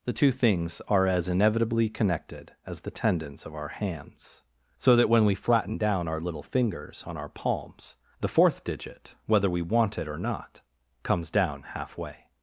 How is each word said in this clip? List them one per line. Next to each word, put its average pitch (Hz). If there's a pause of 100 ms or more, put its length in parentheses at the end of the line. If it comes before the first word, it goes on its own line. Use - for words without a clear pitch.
The 120
two 139
things 92
are 95
as 90
inevitably 110
connected 82 (120)
as 90
the 101
tendons 78
of 76
our 76
hands, - (340)
so 127
that 117
when 113
we 101
flatten -
down 95
our 80
little 80
fingers 90
on 85
our 73
palms, - (240)
the 101
fourth 165
digit, - (120)
whether 101
we 87
want 107
it 78
or 76
not, 90 (420)
comes 87
down 76
halfway. - (140)